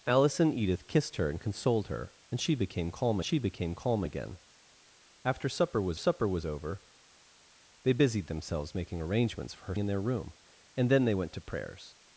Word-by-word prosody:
Alice 135 +4 +6
and 160 -2 +7
Edith 95 -9 0
kissed - - +2
her 75 - +1
and - - -4
consoled 110 0 +1
her, - - -7 0.2
and 120 - -2
she 160 - +3
became 95 - -2
calm 110 +3 +1
she 160 - +2
became 90 - -2
calm 115 +2 0
again. 85 - -6 0.9
After 130 +2 0
supper 135 -4 +1
was 90 -5 -2
supper 115 - +2
was 90 -4 -1
over, 75 -2 -5 1.0
they 130 - +5
busied 120 - +4
themselves 80 -1 -5
making 90 -2 -5
arrangements 100 - 0
for - - -19
her - - -5
in 100 - 0
their 100 -1 0
room, 120 0 -2 0.4
and 125 0 +3
then 135 -1 +7
they 110 -3 +4
went 90 -4 -2
to - - -8
prayers. - - -9
105 Hz, 185 wpm, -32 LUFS, 90-125 Hz, 1.0 s, and